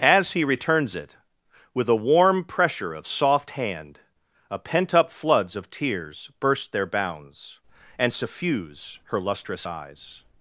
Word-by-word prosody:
As 195 -1 +7
he 170 - +1
returns 140 - +1
it, - - -11 0.6
with 125 -2 -1
a 120 - +5
warm 180 - +5
pressure 170 - 0
of 80 -1 -12
soft 145 0 +2
hand, 90 - -7 0.5
a - - -5
pent 175 +1 -1
up 165 -1 +6
floods 130 - +1
of 100 -2 -9
tears 95 - -6
burst 135 0 0
their 95 - -1
bounds, 80 -7 -6 0.4
and 125 -1 +3
suffuse 115 - -5
her - - -2
lustrous 100 +2 -5
eyes. - - -12
125 Hz, 145 wpm, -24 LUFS, -, 0.6 s, As